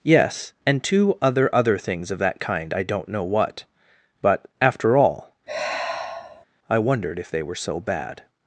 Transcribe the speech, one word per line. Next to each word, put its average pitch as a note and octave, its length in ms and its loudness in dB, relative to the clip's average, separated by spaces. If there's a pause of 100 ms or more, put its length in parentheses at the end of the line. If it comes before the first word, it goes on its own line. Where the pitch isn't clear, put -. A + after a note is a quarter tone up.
"Yes, - 500 2 (120)
and C#3 180 2
two G3+ 380 2
other C3 320 2
other A2+ 240 4
things F2 320 -6
of F#2+ 80 -4
that F#2+ 220 0
kind E2 340 -4
I F#2 80 -2
don't F#2+ 260 -4
know G2+ 160 -4
what. G2 420 -2 (540)
But, - 280 2 (120)
after B2 380 2
all, A2 380 0 (1300)
I A2+ 80 2
wondered G#2+ 400 0
if F2 140 -8
they D#2+ 100 -2
were D#2+ 140 -6
so E2 240 -6
bad. E2+ 420 -6 (240)